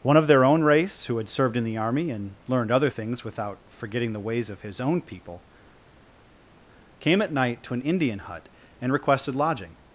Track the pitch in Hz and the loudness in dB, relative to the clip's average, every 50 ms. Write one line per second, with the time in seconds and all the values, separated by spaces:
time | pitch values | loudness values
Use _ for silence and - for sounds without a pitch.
0 | - 127 147 156 156 147 147 131 127 131 151 165 156 151 147 156 175 196 - - | 4 6 6 6 8 8 6 6 8 6 4 4 6 6 4 4 4 0 -6 -10
1 | - - 120 113 107 98 - - 135 123 110 123 117 113 110 110 110 113 120 143 | -6 -4 -4 -4 -4 -4 0 0 0 0 0 -2 -2 -2 -2 -2 -2 -2 -2 -2
2 | 170 165 117 104 101 98 98 - _ - 127 127 117 107 120 131 147 135 - - | -2 -4 -6 -6 -8 -10 -12 -14 _ -2 -2 -2 0 2 2 2 2 2 -2 -4
3 | 110 113 123 120 - 113 - - 104 104 98 - _ - - - - 110 104 123 | -6 -6 -8 -8 -8 -10 -8 -8 -8 -8 -10 -12 _ -20 -14 -14 -12 -6 -4 -4
4 | 120 117 107 107 98 110 113 120 113 104 101 - - 104 95 - 127 139 170 175 | -4 -4 -4 -6 -6 -4 -4 -4 -4 -6 -10 -12 -12 -14 -10 -6 -2 -2 -2 -2
5 | - - - 90 - - 87 87 - _ - - - - - _ _ - - - | -4 -8 -18 -16 -14 -16 -16 -16 -18 _ -20 -20 -20 -20 -20 _ _ -20 -20 -20
6 | - _ _ _ _ _ _ _ _ _ - _ - - - - - - _ _ | -20 _ _ _ _ _ _ _ _ _ -20 _ -20 -20 -20 -20 -20 -20 _ _
7 | - 147 170 202 214 165 156 135 127 120 120 - - - 127 120 131 147 175 190 | 0 2 2 2 2 0 0 0 0 0 -2 -6 -8 -8 -6 -4 -2 -2 0 0
8 | 160 123 104 101 95 - 87 80 - - - - - - - - 123 127 135 143 | 0 -2 -2 -6 -10 -12 -14 -16 -16 -20 -20 -20 -20 -20 -14 -6 -2 -2 -2 0
9 | - - 139 131 - 147 127 135 143 160 156 113 92 82 82 - - _ | 2 2 2 2 0 -6 -4 -2 -2 -2 -2 -6 -8 -14 -18 -20 -20 _